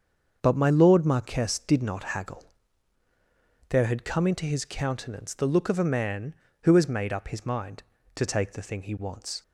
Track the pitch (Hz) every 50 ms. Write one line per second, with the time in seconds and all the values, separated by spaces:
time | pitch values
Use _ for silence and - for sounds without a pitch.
0 | _ _ _ _ _ _ _ _ - 127 123 139 139 143 147 151 160 180 185 180
1 | 156 156 135 123 - - - 127 120 107 - - _ - 147 127 120 107 95 95
2 | - - - 101 92 - - - - _ _ _ _ _ _ _ _ _ _ _
3 | _ _ _ _ _ _ _ _ _ _ _ _ _ _ - 131 120 113 123 120
4 | _ - - 165 175 185 180 - 160 151 147 135 - _ - - 139 135 131 -
5 | - 127 110 - - - - - 139 135 147 180 180 - 190 180 180 160 131 123
6 | 113 104 101 101 107 143 - _ _ _ _ _ - 165 170 180 160 135 123 107
7 | 101 101 101 98 _ - - 107 _ 123 123 117 98 95 98 - _ _ _ _
8 | _ _ _ - 127 - - 107 101 - - - 101 - 110 98 90 104 107 95
9 | 101 95 90 - - - - - _ _